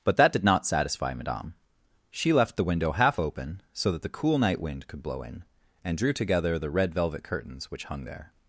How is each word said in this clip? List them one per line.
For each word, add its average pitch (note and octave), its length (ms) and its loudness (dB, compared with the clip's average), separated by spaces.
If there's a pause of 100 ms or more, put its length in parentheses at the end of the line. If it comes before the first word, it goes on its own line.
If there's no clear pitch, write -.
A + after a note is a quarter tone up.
But G2+ 140 4
that - 160 8
did G#2+ 100 0
not G2 220 6
satisfy D2 480 -2
Madame; B1 420 -8 (540)
she - 240 0
left A#2+ 240 4
the G2+ 60 2
window E2 280 2
half A#2+ 300 4
open, D2+ 420 -6 (120)
so - 180 0
that D#2+ 100 -4
the - 80 -6
cool D3+ 280 0
night G#2 220 2
wind C#2 280 -6
could D2 140 -12
blow C2 200 -6
in, B1 220 -12 (400)
and E2+ 140 -2
drew C3 160 0
together E2+ 440 0
the D2+ 120 -4
red F2 240 0
velvet E2+ 300 -2
curtains C2 460 -8
which - 160 -10
hung C#2 220 -8
there. - 300 -14 (160)